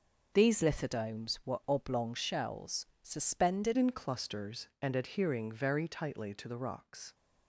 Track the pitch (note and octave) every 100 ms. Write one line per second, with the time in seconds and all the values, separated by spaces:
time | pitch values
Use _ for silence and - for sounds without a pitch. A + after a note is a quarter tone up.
0 | _ _ _ G3+ A3+ G#3+ D#3+ - C3 A#2
1 | A2 A2 A2+ - - B2+ - C#3 - B2
2 | A#2 A#2+ - E3+ A2+ G#2 F#2+ - - _
3 | - D3+ - - F3+ F#3+ A3 B3 B3+ -
4 | - B2 - G#2 G#2 A#2 - _ C#3 B2+
5 | B2 - F#3 B2 A2 A2+ C3+ D3 D#3+ -
6 | D#3 - G#2+ G#2 A2+ A#2+ B2+ F#2+ _ -
7 | - _ _ _